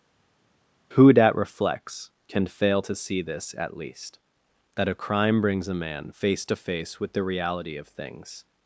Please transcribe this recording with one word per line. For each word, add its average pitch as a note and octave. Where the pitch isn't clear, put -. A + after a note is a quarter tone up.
"Who C3+
that A2+
reflects -
can G2
fail G2
to G2
see F#2+
this D#2+
at -
least, -
that G2
a F#2+
crime G#2+
brings G2
a F#2+
man D#2+
face G2
to -
face E2+
with G2+
the G2+
reality F2
of D2
things? -